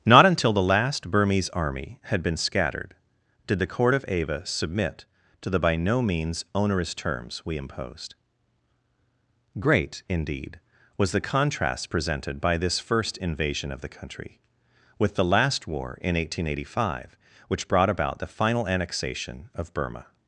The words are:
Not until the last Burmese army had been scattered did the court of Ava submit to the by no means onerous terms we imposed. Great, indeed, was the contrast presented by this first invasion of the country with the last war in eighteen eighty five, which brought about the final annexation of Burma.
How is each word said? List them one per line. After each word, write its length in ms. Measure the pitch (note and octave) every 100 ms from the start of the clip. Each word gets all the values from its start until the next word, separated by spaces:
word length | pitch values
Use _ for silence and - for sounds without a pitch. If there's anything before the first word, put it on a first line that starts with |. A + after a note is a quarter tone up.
Not 200 | - B2
until 260 | F#3+ E3+ A#2+
the 120 | G2+
last 480 | F#2 G2 B2 C#3+ F2+
Burmese 380 | G#2 G2+ G2 F2+
army 500 | F2+ D2+ C2+ C#2 A#2+
had 200 | - G2
been 140 | E2+ D#2+
scattered 580 | - G2+ D2+ - - - _ _ _ _
did 140 | - G2
the 80 | F2+
court 260 | - B2
of 140 | C3+ -
Ava 380 | F2+ D2+ D2
submit 600 | - - E2+ F#2+ E2+ - - _ _ _
to 80 | -
the 100 | F#2
by 160 | E2+
no 260 | E2 F2 B2
means 440 | A#2 E2 D#2+ E2 -
onerous 400 | G2 G#2 F#2+ E2+
terms 480 | - F2+ B1+ A#1+ -
we 120 | - D#2
imposed. 580 | C#2 - B1 - - - _ _ _ _ _ _ _ _ _ _ _ _ _ A2
Great, 440 | B2+ B2+ C#2 - -
indeed, 520 | F2 D#2 C#2 - - _ _ _ -
was 140 | G2
the 100 | G2+
contrast 680 | - C3+ D3 - C#2+ B1+ -
presented 500 | F2 D#2 C#2+ D2 C#2
by 180 | F2 E2+
this 220 | F2 -
first 380 | - A2+ G#2+ -
invasion 560 | F#2 D2+ D2+ C#2+ D2
of 80 | C2
the 80 | C#2+
country 500 | - - - - _ _ _ _ _ _ _
with 160 | G#2
the 100 | -
last 420 | F2 G2+ C3+ - -
war 300 | D2 B1+ -
in 140 | F2+
eighteen 320 | E2+ D#2+ - D#2
eighty 380 | C#2+ C#2+ -
five, 320 | G#2+ B1+ - _ _ - -
which 180 | F#2 -
brought 220 | F#2 G2
about 300 | F#2+ C#2+ -
the 80 | -
final 400 | - A2 A#2+ G#2
annexation 800 | F#2 F2 - C2+ B1 - B1+ F#2
of 180 | - E2
Burma. 320 | - C2 A#1+ - _